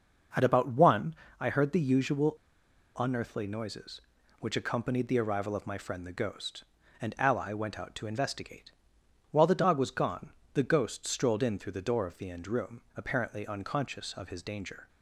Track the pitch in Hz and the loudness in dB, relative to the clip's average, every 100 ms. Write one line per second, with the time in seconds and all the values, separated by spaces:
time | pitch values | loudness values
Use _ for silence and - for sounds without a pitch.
0 | _ _ _ - 127 127 139 123 165 107 | _ _ _ 2 6 6 2 8 8 8
1 | 160 - - - 127 139 143 180 131 131 | 0 -8 -20 -4 -2 2 2 2 4 2
2 | 131 143 151 - _ _ _ _ _ - | 2 0 0 -2 _ _ _ _ _ -2
3 | 123 123 110 117 101 107 107 - - - | 0 0 -2 -4 -4 -4 -6 -10 -12 -18
4 | _ _ _ _ 113 110 - 120 117 127 | _ _ _ _ -4 -2 -2 -2 0 -2
5 | 120 123 107 101 101 101 104 98 - 92 | 2 2 2 0 0 -4 -4 -8 -6 -8
6 | 87 90 104 - - - - _ _ - | -8 -4 -4 -4 -10 -12 -20 _ _ -8
7 | 113 - 135 107 95 104 107 95 - - | -8 0 2 2 -2 -4 -4 -6 -10 -8
8 | 110 110 139 - - - - _ _ _ | -6 -2 -4 -4 -12 -16 -20 _ _ _
9 | _ _ _ 147 165 175 190 147 127 - | _ _ _ 6 6 6 4 4 0 0
10 | 131 90 - - _ 151 120 160 107 - | -2 -2 -12 -20 _ -2 2 2 2 -6
11 | - - 131 107 123 98 - 95 92 120 | -8 0 2 2 0 -2 -6 -6 -2 0
12 | 90 - 95 87 87 117 95 117 _ - | -2 -6 -10 -8 -4 -2 -4 -12 _ -12
13 | - 131 107 107 104 101 95 143 123 - | -4 -2 -2 -6 -8 -8 -4 -4 -4 -8
14 | - - 95 90 - 104 90 - - _ | -10 -12 -10 -10 -8 -8 -10 -14 -20 _